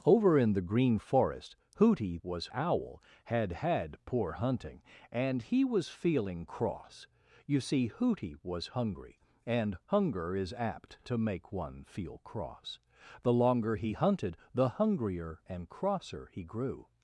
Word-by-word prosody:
Over 195 -8 +8
in 115 -6 +5
the 100 - +1
Green 115 +5 +4
Forest 100 - +1 0.2
Hooty 190 - +5
was 90 -2 -5
Owl - - -1 0.3
had 115 -5 0
had 80 - -1
poor - - -1
hunting, 125 0 -3 0.3
and 130 +1 0
he 255 - +3
was 215 - +1
feeling 100 - -1
cross. - - -5 0.4
You 145 -1 +2
see, 130 0 +1
Hooty 175 - -1
was 90 -2 -5
hungry, 115 -7 -5 0.3
and 110 -5 0
hunger 125 - +1
is 95 -2 -2
apt - - -6
to 120 - -2
make 110 -6 -2
one 70 +1 -7
feel - - -10
cross. - - -9 0.4
The 120 - +4
longer 120 -2 +4
he 110 0 -3
hunted, 160 - +1 0.2
the 130 +1 +4
hungrier 105 - -1
and 90 -2 -9
crosser 195 -2 -3
he 95 - -10
grew. 115 +11 -6
115 Hz, 145 wpm, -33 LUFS, 95-145 Hz, 0.4 s, Over